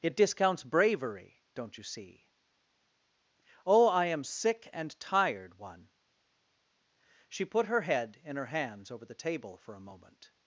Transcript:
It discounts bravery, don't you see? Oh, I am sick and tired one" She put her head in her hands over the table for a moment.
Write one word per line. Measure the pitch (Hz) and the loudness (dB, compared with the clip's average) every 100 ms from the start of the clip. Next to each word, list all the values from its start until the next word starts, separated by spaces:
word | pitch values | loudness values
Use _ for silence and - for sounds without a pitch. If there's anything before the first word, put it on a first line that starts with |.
It | 165 | -2
discounts | 151 196 - 190 180 | 2 2 4 0 0
bravery, | 120 160 214 185 123 98 92 _ _ | 0 4 4 2 -4 -8 -16 _ _
don't | - 113 - | -10 -10 -12
you | |
see? | 104 - 92 - _ _ _ _ _ _ _ _ _ _ _ _ _ - 185 | -14 -14 -14 -20 _ _ _ _ _ _ _ _ _ _ _ _ _ -8 6
Oh, | 214 233 | 8 8
I | 180 175 | 6 2
am | 156 | -2
sick | 135 - 220 226 - | -4 0 0 0 -8
and | 170 160 - | -10 -10 -10
tired | - 190 185 101 92 92 | 0 2 2 -2 -12 -16
one" | 98 87 92 _ _ _ _ _ _ _ _ _ _ _ _ _ _ | -16 -16 -20 _ _ _ _ _ _ _ _ _ _ _ _ _ _
She | - | -8
put | 185 220 220 | -2 0 0
her | 233 | -2
head | 165 135 113 104 | 2 0 -2 -10
in | 156 139 | -8 -8
her | 123 | -4
hands | 156 127 104 98 | -4 -4 -8 -14
over | 117 | -14
the | 113 113 | -14 -6
table | 165 160 104 90 | -4 -4 -8 -16
for | - | -16
a | 101 | -16
moment. | 98 95 90 _ - _ | -16 -18 -20 _ -20 _